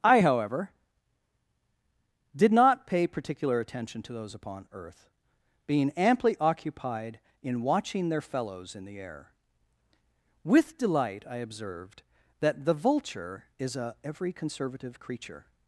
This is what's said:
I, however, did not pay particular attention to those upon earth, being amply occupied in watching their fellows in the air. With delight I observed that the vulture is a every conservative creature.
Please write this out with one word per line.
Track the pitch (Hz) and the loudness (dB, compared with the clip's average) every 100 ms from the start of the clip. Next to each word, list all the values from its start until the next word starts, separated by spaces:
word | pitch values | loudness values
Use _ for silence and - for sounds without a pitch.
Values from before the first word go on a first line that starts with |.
I, | 220 247 | 8 6
however, | 170 123 104 131 190 _ _ _ _ _ _ _ _ _ _ _ _ _ _ _ _ | 6 4 0 -6 -6 _ _ _ _ _ _ _ _ _ _ _ _ _ _ _ _
did | 139 214 | 4 6
not | 226 262 247 - | 8 8 6 0
pay | 180 170 | 0 0
particular | - 143 147 143 120 | -4 -8 -4 0 0
attention | 110 127 113 117 | -2 -8 -8 -8
to | 110 | -10
those | 117 107 | -10 -12
upon | 104 104 98 95 | -12 -12 -12 -12
earth, | 101 82 - _ _ _ _ _ _ - | -14 -14 -18 _ _ _ _ _ _ -2
being | 147 139 | 0 2
amply | 170 202 247 233 - | 2 2 4 0 2
occupied | 156 165 156 - 131 113 113 113 _ _ | 0 0 -8 -8 -8 -6 -8 -14 _ _
in | 131 123 | -6 -4
watching | 123 180 - 202 175 | 0 0 -2 -4 -2
their | 156 | -2
fellows | - 135 110 92 90 | -4 -6 -6 -10 -14
in | 104 | -14
the | 95 101 | -14 -14
air. | 92 73 67 _ _ _ _ _ _ _ _ _ _ _ | -14 -14 -18 _ _ _ _ _ _ _ _ _ _ _
With | 151 285 - - | 4 4 4 -4
delight | 226 156 117 98 - | 0 2 0 -6 -10
I | 120 | -10
observed | 117 107 104 87 92 - _ _ _ _ | -8 -10 -10 -10 -14 -20 _ _ _ _
that | 151 147 | -2 0
the | 143 | 0
vulture | 151 214 294 - 101 87 95 _ _ | 2 2 2 -2 -12 -12 -12 _ _
is | 131 | -6
a | 135 117 110 | -4 -8 -8
every | 143 156 180 | -10 -6 -6
conservative | - 156 - 135 131 127 123 | -4 -8 -4 -8 -6 -12 -12
creature. | - 120 - 76 _ _ | -10 -10 -10 -18 _ _